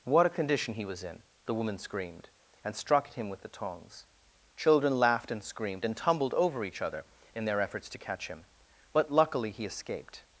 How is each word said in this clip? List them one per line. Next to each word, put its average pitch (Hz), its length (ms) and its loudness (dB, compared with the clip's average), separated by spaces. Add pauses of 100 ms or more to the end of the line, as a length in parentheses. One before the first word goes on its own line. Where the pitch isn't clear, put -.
What 156 220 6
a 170 60 2
condition 147 420 0
he 107 120 -4
was 92 180 -8
in! 85 180 -10 (240)
The 120 80 -2
woman 110 240 -2
screamed, 90 520 -8 (340)
and 107 120 -4
struck 143 340 2
at - 40 -18
him 110 160 -6
with 98 120 -10
the - 60 -14
tongs; - 600 -10 (500)
children 143 420 4
laughed 120 300 4
and 113 140 -4
screamed, 101 420 -6
and 113 100 0
tumbled 143 380 2
over 151 300 2
each 92 180 -6
other, 78 240 -4 (300)
in 113 100 -4
their 104 160 2
efforts 98 280 -4
to - 100 -12
catch - 280 -6
him; 82 180 -12 (480)
but 151 180 4
luckily 143 400 2
he 110 140 -8
escaped. - 580 -10 (160)